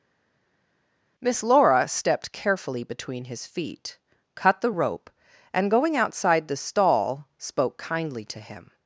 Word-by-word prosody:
Miss 245 Hz, -3 st, 0 dB
Laura 255 Hz, +6 st, +6 dB
stepped -, -, -1 dB
carefully 145 Hz, -, -2 dB
between 125 Hz, 0 st, -9 dB
his 120 Hz, -2 st, -10 dB
feet, -, -, -9 dB, 0.4 s
cut 190 Hz, +5 st, +3 dB
the 240 Hz, -, +1 dB
rope -, -, -3 dB, 0.4 s
and 200 Hz, +3 st, +1 dB
going 290 Hz, +7 st, +3 dB
outside 165 Hz, -10 st, +2 dB
the 140 Hz, -, -3 dB
stall 145 Hz, -4 st, +1 dB
spoke 125 Hz, -, -2 dB
kindly 160 Hz, -9 st, -5 dB
to 110 Hz, -, -11 dB
him. 105 Hz, -, -17 dB
165 Hz, 130 wpm, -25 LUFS, 130-220 Hz, 0.4 s, Laura